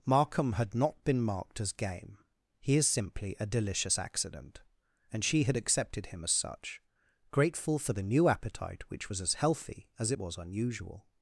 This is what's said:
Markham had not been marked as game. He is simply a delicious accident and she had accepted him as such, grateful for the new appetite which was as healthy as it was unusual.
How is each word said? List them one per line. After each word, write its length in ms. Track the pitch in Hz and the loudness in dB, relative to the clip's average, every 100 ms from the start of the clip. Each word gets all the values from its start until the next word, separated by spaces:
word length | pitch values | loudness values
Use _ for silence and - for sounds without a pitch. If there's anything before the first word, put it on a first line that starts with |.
Markham 480 | - 131 151 - 135 | 6 4 4 2 0
had 200 | 110 117 | 0 0
not 300 | 117 147 - | 2 0 0
been 180 | - 127 | 0 2
marked 380 | 113 95 - - | 2 0 -6 -6
as 140 | 104 | -6
game. 440 | - 98 90 98 101 _ _ _ _ | -4 -6 -6 -12 -20 _ _ _ _
He 160 | - | 2
is 120 | 143 - | 4 4
simply 480 | - 98 - 101 - | 2 -2 -6 -8 -6
a 60 | |
delicious 540 | 104 123 104 95 95 - | -2 0 0 -2 0 0
accident 640 | - - 85 76 - - - _ _ _ _ | 0 -4 -4 -6 -14 -20 -20 _ _ _ _
and 120 | 110 | -4
she 200 | 107 156 | 2 4
had 140 | 135 120 | 4 2
accepted 500 | - - 120 - - | 2 0 0 -6 -8
him 180 | 90 | -8
as 80 | 82 | 0
such, 500 | - - - - - _ _ _ _ _ | 0 -2 -8 -12 -14 _ _ _ _ _
grateful 480 | 139 160 - - 151 | 2 2 0 -2 0
for 140 | - | 0
the 100 | 101 | -2
new 260 | 98 131 170 | 2 6 6
appetite 600 | 113 110 - 90 90 - | 4 -2 -6 -8 -8 -12
which 220 | - - | -10 -8
was 140 | 95 | -4
as 120 | 92 | -2
healthy 540 | - 151 156 - - - - | 2 2 0 -4 -14 -16 -6
as 140 | 110 | -2
it 80 | 123 | -2
was 200 | 90 85 | -4 -8
unusual. 720 | 87 98 120 110 90 90 _ _ | -6 -2 -2 -2 -10 -14 _ _